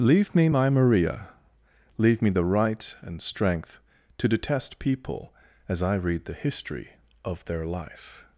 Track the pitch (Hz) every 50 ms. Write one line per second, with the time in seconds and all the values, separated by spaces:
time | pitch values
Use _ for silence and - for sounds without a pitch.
0 | 123 113 151 196 208 - - 175 160 160 147 131 131 135 139 131 131 123 113 95
1 | 82 80 - 110 98 - - _ _ _ _ _ _ _ _ _ _ _ _ -
2 | 107 117 117 110 113 104 92 98 85 87 95 104 110 110 110 - - - - -
3 | - 90 85 80 - - - - 107 95 87 82 82 - - - _ _ _ _
4 | _ _ _ - - 110 110 110 - - 147 131 - - - _ - 139 131 131
5 | - - 65 - - - _ _ _ _ _ _ _ - 92 85 90 92 104 95
6 | 87 87 87 80 - - 76 - - 143 - - - - 73 62 - - - _
7 | _ _ _ _ - - 87 - - - 85 82 80 80 87 87 80 - - -
8 | - - - - - _ _